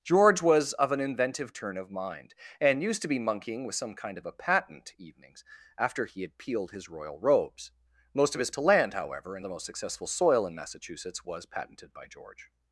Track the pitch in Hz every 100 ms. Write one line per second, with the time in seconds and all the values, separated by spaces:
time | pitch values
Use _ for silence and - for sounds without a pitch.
0 | - 180 208 185 165 156 135 - 135 139
1 | 139 123 127 127 127 - 104 95 92 95
2 | 95 78 64 - - - 143 135 202 214
3 | 165 131 110 107 117 113 127 - 117 101
4 | 107 90 85 - - 185 - 76 - _
5 | 82 71 67 - _ - - - 123 -
6 | 110 95 90 _ - 113 92 101 87 80
7 | 76 73 120 131 76 - - _ _ _
8 | _ 135 143 151 120 - 156 202 110 95
9 | 73 69 90 95 95 87 - - 95 -
10 | 87 - 175 123 95 82 - - - 80
11 | 90 - 87 85 87 - - - - -
12 | 65 - - - - _ _